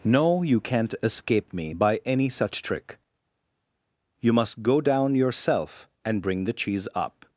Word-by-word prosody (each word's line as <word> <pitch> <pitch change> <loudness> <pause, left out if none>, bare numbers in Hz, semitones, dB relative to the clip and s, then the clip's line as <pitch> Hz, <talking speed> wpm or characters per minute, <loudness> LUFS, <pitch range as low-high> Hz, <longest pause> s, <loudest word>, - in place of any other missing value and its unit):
"No, 155 +10 +4
you 130 -9 +3
can't 115 0 -1
escape 110 -1 0
me 80 -3 -6
by 105 +6 +2
any 130 +1 +1
such 105 -5 -2
trick. - - -6 1.2
You 115 0 +3
must 115 -1 +1
go 130 +7 +3
down 135 -2 +2
yourself 130 -2 0 0.2
and 110 -2 -1
bring 95 -1 -2
the 115 - -2
cheese 100 -4 -3
up." - - -5
115 Hz, 155 wpm, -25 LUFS, 105-130 Hz, 1.2 s, No